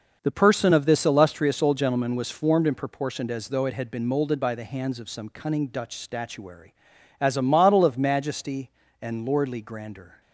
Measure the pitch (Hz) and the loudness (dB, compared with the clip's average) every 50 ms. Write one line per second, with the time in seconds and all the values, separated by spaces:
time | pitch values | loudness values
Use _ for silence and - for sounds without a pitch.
0 | _ _ _ _ _ 143 - - 196 202 208 - - 185 170 151 139 151 156 - | _ _ _ _ _ -4 2 6 6 6 6 6 4 4 4 4 6 4 2 4
1 | - 160 139 147 156 151 - - 151 143 135 - 160 147 143 131 143 131 123 123 | 4 2 6 6 4 4 2 0 0 0 0 2 0 0 2 2 0 0 0 0
2 | 120 120 123 123 117 - - - 151 156 160 165 160 156 131 - - 123 - _ | -2 -2 -2 -4 -4 -6 -8 -2 0 2 2 4 2 0 -2 -2 -8 -10 -8 _
3 | 139 127 - - 127 117 120 113 107 - 135 131 135 131 110 131 127 113 127 120 | -6 -6 -4 -6 -6 -6 -6 -6 -6 -4 -4 -2 -2 -2 -4 -6 -8 -8 -6 -4
4 | 117 120 131 143 151 143 151 135 131 123 120 113 113 95 139 131 131 135 127 117 | -2 -2 0 0 0 0 -2 -2 -2 -4 -4 -6 -10 -10 -8 -6 -4 -4 -6 -6
5 | 113 - - 113 107 107 _ - - 156 156 151 147 127 - 135 117 - - - | -10 -12 -12 -12 -12 -12 _ -10 -6 -4 -2 -2 -2 -4 -6 -8 -10 -8 -12 -16
6 | - - - 117 117 113 - - 101 90 87 85 82 85 _ _ _ _ _ _ | -12 -10 -8 -8 -8 -8 -12 -16 -14 -16 -18 -20 -20 -20 _ _ _ _ _ _
7 | _ _ _ _ 139 135 120 139 127 131 151 160 180 196 208 196 180 151 117 127 | _ _ _ _ 0 0 0 0 0 2 4 6 6 6 6 6 4 4 2 0
8 | 135 139 139 139 139 151 139 - - 151 135 135 131 _ _ _ _ _ _ _ | 0 0 0 0 -2 -4 -8 -8 -8 -8 -8 -8 -10 _ _ _ _ _ _ _
9 | 117 117 117 113 113 127 143 147 143 131 123 117 107 110 113 107 107 107 101 95 | -8 -6 -6 -6 -4 -2 0 0 0 -2 -4 -10 -10 -10 -12 -12 -12 -12 -14 -16
10 | 92 85 - _ _ _ | -18 -20 -20 _ _ _